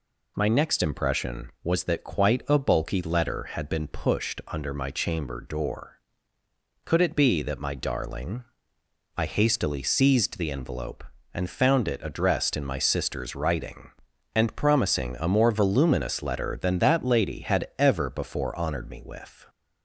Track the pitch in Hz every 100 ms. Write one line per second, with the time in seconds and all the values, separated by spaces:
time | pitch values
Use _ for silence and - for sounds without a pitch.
0 | _ _ _ - 104 120 156 - 82 69
1 | 67 67 65 58 58 _ 82 90 - 85
2 | - - 98 127 - 147 135 85 80 95
3 | 80 85 73 55 - - 76 80 76 -
4 | 131 95 - - - 80 71 69 67 -
5 | - 82 67 60 62 78 71 57 - _
6 | _ _ _ _ _ _ _ _ - 165
7 | 175 - 139 82 67 65 71 69 67 57
8 | 55 57 67 117 - _ _ _ _ _
9 | _ - 80 - 113 - 80 71 - -
10 | 135 131 - - 82 69 62 62 60 -
11 | - - _ - 90 - 127 135 82 67
12 | 78 71 92 76 - 78 69 67 - 87
13 | - 65 62 69 78 87 - 67 - -
14 | _ _ _ - 113 - 147 147 98 -
15 | 62 62 82 104 117 107 98 107 165 92
16 | 60 - 69 64 55 58 92 90 113 165
17 | 127 117 82 58 - 98 - - 139 90
18 | 67 71 69 - 65 55 82 69 60 58
19 | 57 - - - - _ _ _